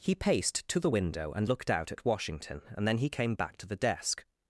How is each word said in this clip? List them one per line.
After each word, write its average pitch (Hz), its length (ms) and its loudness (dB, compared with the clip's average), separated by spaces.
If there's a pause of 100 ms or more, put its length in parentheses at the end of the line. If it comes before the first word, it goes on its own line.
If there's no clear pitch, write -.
He 190 120 2
paced - 540 0
to 185 100 2
the 170 100 4
window 82 460 2
and 107 180 2
looked 123 220 0
out 82 200 0
at - 140 -10
Washington, 80 560 -2 (160)
and 101 100 0
then 113 120 2
he 135 100 0
came 117 260 0
back 85 220 -4
to - 100 -14
the 101 100 -6
desk. - 500 -2 (240)